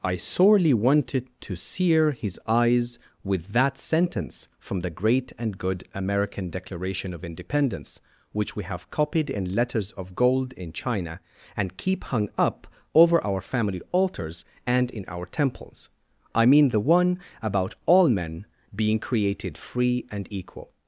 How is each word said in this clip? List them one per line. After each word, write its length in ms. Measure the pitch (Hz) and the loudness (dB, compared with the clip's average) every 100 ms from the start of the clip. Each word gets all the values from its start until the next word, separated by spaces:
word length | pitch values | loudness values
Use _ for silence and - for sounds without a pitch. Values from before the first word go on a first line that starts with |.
I 120 | 95 | -2
sorely 580 | 92 - - 196 208 165 | -2 -2 2 4 6 4
wanted 560 | 117 117 147 - 131 127 _ | 4 4 2 2 -4 -6 _
to 140 | - | -8
sear 540 | 90 - - 180 160 156 | -6 -4 0 2 4 2
his 300 | 135 104 - - | -2 -6 -6 -2
eyes 500 | 117 120 123 120 - _ _ | 2 4 2 0 -8 _ _
with 300 | 95 95 90 | -2 -2 0
that 240 | 113 135 - | 0 0 -2
sentence 720 | - 160 175 104 76 - - _ | -2 0 2 -2 -6 -10 -16 _
from 220 | - 95 | -6 -4
the 100 | 87 | -4
great 420 | 82 107 127 131 - | -2 2 2 -2 -6
and 220 | 113 95 | -6 -2
good 240 | 92 92 - | -4 -4 -6
American 560 | 98 95 101 101 - 90 | -4 -2 0 0 -4 -6
Declaration 640 | 90 - 87 92 95 92 | -6 -8 -6 -4 -4 -6
of 100 | 85 | -8
Independence 760 | 85 82 - 147 139 87 - - _ _ _ | -8 -10 -4 0 0 -2 -10 -16 _ _ _
which 240 | 107 104 | -4 -2
we 80 | - | -4
have 260 | 90 92 - | -6 -8 -6
copied 400 | - 151 160 151 | -2 0 0 -2
in 240 | 104 90 | -4 -2
letters 380 | 101 123 117 98 | 0 0 -2 -4
of 240 | - 92 | -10 -10
gold 380 | 92 123 131 131 | 2 2 2 -4
in 180 | - 87 | -8 -10
China 480 | - 127 110 85 87 _ _ - | -6 -4 -4 -4 -8 _ _ -10
and 220 | - 98 - | -4 -4 -2
keep 280 | - 185 | -2 -2
hung 240 | - 120 104 | -2 0 0
up 300 | - 165 - - _ _ | 0 0 0 -20 _ _
over 260 | 151 170 170 | 6 6 6
our 160 | 104 98 | 2 -2
family 400 | - 120 107 92 - | -2 -2 0 -2 -2
altars 540 | 185 190 - 80 82 - _ | 0 0 -2 -6 -8 -12 _
and 240 | - 123 123 | -2 0 0
in 160 | 110 92 | -4 -8
our 160 | 87 | -8
temples 640 | 90 - 139 - - - - _ _ _ _ | -6 0 0 -2 -14 -14 -16 _ _ _ _
I 120 | - | 4
mean 240 | 117 147 143 | 6 8 6
the 100 | 107 | 4
one 400 | 120 175 180 180 - - | 4 4 4 -2 -8 -6
about 320 | 110 98 92 - | -2 0 -2 -4
all 220 | - 185 170 | 4 6 6
men 400 | 101 82 82 107 _ _ | 2 0 -6 -12 _ _
being 280 | 101 107 107 | -2 0 0
created 560 | - 113 101 98 92 76 | 0 0 0 0 -6 -8
free 500 | - 123 123 123 - | -8 -2 0 0 -4
and 180 | 104 95 | -6 -4
equal. 400 | 101 90 - - _ | -6 -8 -14 -16 _